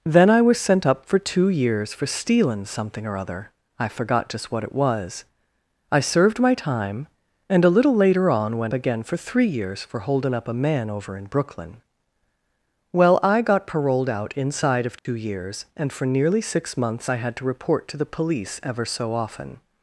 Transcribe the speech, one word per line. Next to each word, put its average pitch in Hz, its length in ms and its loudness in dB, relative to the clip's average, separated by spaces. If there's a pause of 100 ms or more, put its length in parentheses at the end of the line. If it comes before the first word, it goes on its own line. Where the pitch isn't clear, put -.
Then 175 260 8
I 226 100 6
was 233 180 4
sent 190 280 2
up 135 180 0
for 196 140 2
two 185 280 2
years 120 460 0
for - 140 -6
stealin' 139 580 0
something 107 400 -8
or 107 100 -4
other, 95 360 -8 (260)
I 117 100 -2
forgot 117 420 -2
just - 220 -10
what 113 120 -4
it - 100 -10
was. 117 520 -2 (680)
I 147 80 4
served 185 400 2
my 254 160 4
time 113 520 -4 (400)
and 180 160 4
a 180 60 8
little 247 260 4
later 185 340 4
on 110 280 0
went 113 160 -2
again 127 300 -2
for 170 140 -6
three 247 300 0
years 101 360 -4
for - 160 -8
holdin' 135 340 0
up 117 140 -4
a 117 80 -4
man 131 340 0
over 101 260 -8
in 98 100 -12
Brooklyn. 101 520 -6 (1160)
Well, 175 280 6
I 214 220 2
got 202 240 2
paroled 131 420 0
out 107 280 -6
inside 135 480 0
of 120 100 -6
two - 200 -8
years, 101 500 -8 (100)
and 143 160 -4
for - 140 -6
nearly 143 360 2
six - 360 -4
months 117 320 -4
I 131 80 -2
had 117 220 -6
to 131 60 -10
report 131 440 -2
to 147 100 -14
the 147 80 -4
police 160 560 -4
ever' 120 240 -6
so 113 280 -6
often. - 440 -8 (240)